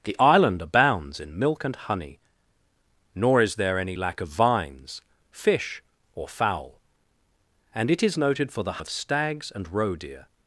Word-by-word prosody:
The - - -6
island 90 -2 +6
abounds 75 -2 +3
in 75 +2 -14
milk 150 +6 0
and 135 -2 -4
honey, 85 -10 -7 0.9
nor 125 0 +4
is 105 -5 +1
there 95 -1 -1
any 95 -1 -4
lack 90 0 -5
of 90 - -7
vines, 75 - 0 0.3
fish, - - -1 0.3
or - - -9
fowl; - - -3 0.9
and 110 +6 -2
it 170 - +2
is 210 -6 +2
noted 140 -2 0
for - - -6
the - - -6
of - - -11
stags 150 +1 -3
and 95 -4 -10
roe 100 0 -2
deer. 70 -5 -15
95 Hz, 160 wpm, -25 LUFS, 80-135 Hz, 0.9 s, island